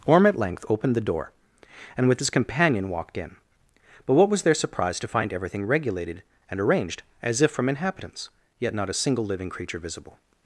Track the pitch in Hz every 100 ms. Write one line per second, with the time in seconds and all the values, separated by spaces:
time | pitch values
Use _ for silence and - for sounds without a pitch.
0 | - 165 208 190 98 87 - - 135 117
1 | 98 82 - _ _ _ - - - -
2 | 127 127 135 139 113 123 170 110 95 85
3 | 82 - 82 - _ _ _ _ _ -
4 | - 135 202 208 165 151 - - 90 87
5 | 113 117 - 92 92 101 101 151 139 90
6 | 87 85 _ _ _ 95 104 185 87 -
7 | _ _ 120 113 151 - 127 139 185 -
8 | 87 - - _ _ _ 117 107 95 92
9 | 147 120 104 92 92 - 90 87 85 -
10 | - _ _ _